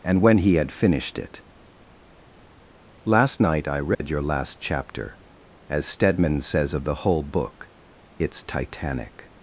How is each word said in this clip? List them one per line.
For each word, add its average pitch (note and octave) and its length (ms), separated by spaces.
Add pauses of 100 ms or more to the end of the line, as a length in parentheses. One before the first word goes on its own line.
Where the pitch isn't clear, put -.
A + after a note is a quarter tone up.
And F#2 180
when A2 180
he F2+ 160
had D2 160
finished - 480
it: - 220 (1600)
Last A2 380
night D#2 260
I C#2+ 120
read C#2+ 300
your D2 120
last D2 380
chapter. - 580 (520)
As D2 160
Stedman F2 560
says D2 320
of D2 100
the C#2+ 120
whole D#2+ 280
book, C#2+ 460 (480)
it's - 260
titanic. - 880 (120)